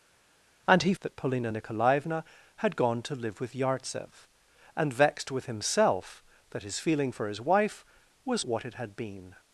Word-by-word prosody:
And 185 -3 +8
he 190 +3 +3
that - - -8
Polina 125 -4 -2
Nikolaevna 130 +9 +1 0.3
had 220 -1 0
gone 120 -1 +1
to 145 - -5
live 115 -6 -7
with 125 -3 -6
Yartsev, 130 0 -3 0.5
and 155 -5 0
vexed 145 +1 +3
with 130 0 -4
himself 125 - +1 0.3
that - - -8
his 100 -2 -4
feeling 145 -6 +1
for 110 - -5
his 105 +2 -7
wife 200 - +3 0.4
was 245 -6 -1
what 115 -3 -3
it 120 -5 -10
had 110 -3 -10
been. 100 -5 -11
130 Hz, 165 wpm, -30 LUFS, 115-160 Hz, 0.5 s, And